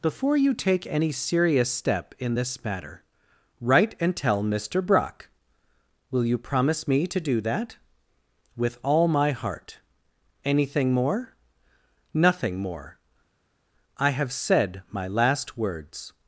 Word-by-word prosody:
"Before 270 Hz, -, 0 dB
you 275 Hz, -2 st, +4 dB
take 185 Hz, -3 st, 0 dB
any 155 Hz, +1 st, 0 dB
serious 150 Hz, -3 st, +2 dB
step 125 Hz, -, -2 dB
in 125 Hz, -2 st, -3 dB
this 125 Hz, +1 st, -3 dB
matter, 100 Hz, -4 st, -7 dB, 0.6 s
write 135 Hz, -, +4 dB
and 175 Hz, +1 st, +1 dB
tell 105 Hz, -8 st, +1 dB
Mister 105 Hz, -, -1 dB
Brock. 190 Hz, +1 st, +1 dB, 0.8 s
Will 125 Hz, -2 st, +1 dB
you 120 Hz, +1 st, +1 dB
promise 140 Hz, +6 st, 0 dB
me 140 Hz, +5 st, +3 dB
to 185 Hz, +1 st, -3 dB
do 135 Hz, -9 st, 0 dB
that?" 220 Hz, -, -4 dB, 0.8 s
"With 120 Hz, 0 st, -2 dB
all 155 Hz, +5 st, +4 dB
my 145 Hz, -2 st, +3 dB
heart. 115 Hz, -, -8 dB, 0.6 s
Anything 140 Hz, -1 st, +1 dB
more?" 150 Hz, -, -1 dB, 0.8 s
"Nothing 165 Hz, -, +3 dB
more. 85 Hz, -7 st, -8 dB, 1.0 s
I 140 Hz, +1 st, +3 dB
have 140 Hz, -2 st, -2 dB
said 95 Hz, -6 st, +1 dB
my 95 Hz, -3 st, -6 dB
last 120 Hz, +7 st, +1 dB
words." 95 Hz, -, -6 dB
135 Hz, 130 wpm, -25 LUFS, 120-165 Hz, 1.0 s, you